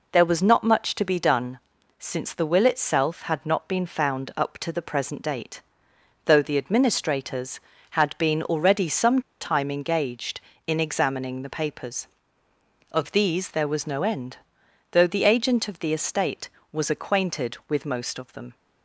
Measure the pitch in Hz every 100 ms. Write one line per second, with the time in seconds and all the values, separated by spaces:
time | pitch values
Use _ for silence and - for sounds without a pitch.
0 | _ 175 170 165 190 233 220 220 - -
1 | 190 180 156 123 123 127 _ _ _ _
2 | - 170 - - 156 175 240 - - 147
3 | 143 - - 156 156 160 _ 185 180 -
4 | 147 131 135 - - - - 165 - 143
5 | 131 143 156 131 - - _ _ _ _
6 | _ _ - 151 143 143 135 220 269 -
7 | - 139 - 131 131 - _ _ _ -
8 | 151 - 160 156 - 160 175 202 170 -
9 | 233 262 - _ - 151 139 143 143 165
10 | 135 120 - - - _ - 160 156 -
11 | 139 135 131 131 131 - 156 - 123 -
12 | - _ _ _ _ _ _ _ _ 160
13 | - 202 202 165 185 160 151 147 - 139
14 | 196 175 123 - _ _ _ _ _ 175
15 | 175 202 208 233 254 240 - 185 160 156
16 | - - 170 - - _ _ 151 147 147
17 | - 196 190 - 123 - _ 147 147 123
18 | 120 - 127 - 123 - _ _